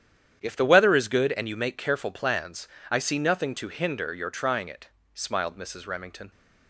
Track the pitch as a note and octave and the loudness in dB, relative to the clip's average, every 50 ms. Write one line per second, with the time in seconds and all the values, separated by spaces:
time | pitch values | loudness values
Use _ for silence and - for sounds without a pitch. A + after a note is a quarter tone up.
0 | _ _ _ _ _ _ _ _ - A2+ - - C3 B2+ E3 G3 G#3+ G#3 F3 C#3 | _ _ _ _ _ _ _ _ -8 -8 0 0 6 8 10 10 10 8 6 4
1 | A#2 G#2+ B2+ B2+ C3 C#3 - G#2 A2+ A2 G#2+ G#2+ A#2 B2+ - - - D3 C#3 - | 4 2 2 2 2 2 0 -2 -4 -4 -4 -2 -4 -4 -4 -4 -2 -2 -2 -2
2 | - G#2 F#2 - - C3 A#2+ F2+ D#2 F2 E2+ - - - - - - - A#2 C3 | -2 -8 -6 -2 -2 0 0 0 -2 -6 -14 -14 -16 -16 -20 -20 -4 -2 -2 0
3 | C3 - D3 C#3+ D3 D#3+ F#3 F#3 D#3+ C#3 A#2+ - - G2 - B2+ E3 F3 D3 G#2+ | 0 0 -2 0 2 2 2 2 0 -4 -4 -6 -8 -10 -4 -4 -4 -2 -2 -4
4 | E2+ D2+ E2+ F2+ E2+ F2 - - - C3 B2+ A2+ F#2+ D#2+ C2+ - - - _ _ | -6 -6 -6 -6 -8 -8 -6 -4 -2 -2 -2 -2 -4 -8 -14 -18 -20 -20 _ _
5 | _ _ _ - - - G#2+ F#2+ F2 E2+ E2+ F#2+ F#2 - - F2+ F2 G2+ F#2 F2+ | _ _ _ -12 -6 -2 -2 -2 -2 -2 -4 -8 -12 -12 -12 -12 -8 -8 -8 -8
6 | F#2 F#2 - - G#2 G2+ _ _ _ _ _ _ _ | -8 -12 -14 -16 -16 -16 _ _ _ _ _ _ _